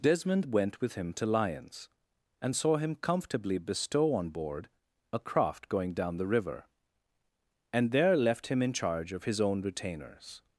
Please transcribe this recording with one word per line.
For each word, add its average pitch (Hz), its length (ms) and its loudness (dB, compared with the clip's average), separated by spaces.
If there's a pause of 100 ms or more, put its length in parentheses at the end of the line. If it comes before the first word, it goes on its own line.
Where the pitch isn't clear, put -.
Desmond 170 500 2
went 101 300 2
with 123 140 -4
him 87 180 -4
to - 120 -4
Lyons, 107 640 -2 (540)
and 127 140 -4
saw 156 240 2
him 156 180 -2
comfortably 110 600 -2
bestow 143 560 0
on 87 160 -2
board 78 380 -6 (440)
a 117 80 -2
craft - 480 0
going 92 240 0
down 87 240 -2
the 92 100 -2
river, 95 400 -2 (1040)
and 120 200 2
there 170 240 6
left 117 300 2
him 131 160 0
in 127 100 0
charge 85 400 -2
of 92 120 -8
his 107 160 -2
own 101 220 2
retainers. 90 800 -8 (160)